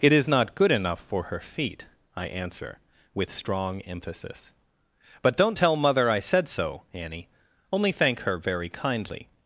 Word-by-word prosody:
'It 145 - +8
is 150 -3 +6
not 130 -6 +3
good 200 0 +5
enough 90 -6 +1
for - - -4
her - - -7
feet,' - - -6 0.3
I - - -6
answer, 90 -1 -8 0.3
with - - -3
strong 95 0 -3
emphasis; 90 -2 -11 0.7
'but 130 - +4
don't 200 +2 +4
tell 170 -2 +5
mother 140 -5 +4
I 110 -3 +3
said 170 - +2
so, - - -3
Annie. 85 -1 -10 0.4
Only 200 +1 +3
thank 125 -9 +2
her 95 -2 -1
very 85 0 -3
kindly.' 115 0 -5
115 Hz, 165 wpm, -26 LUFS, 90-150 Hz, 0.7 s, It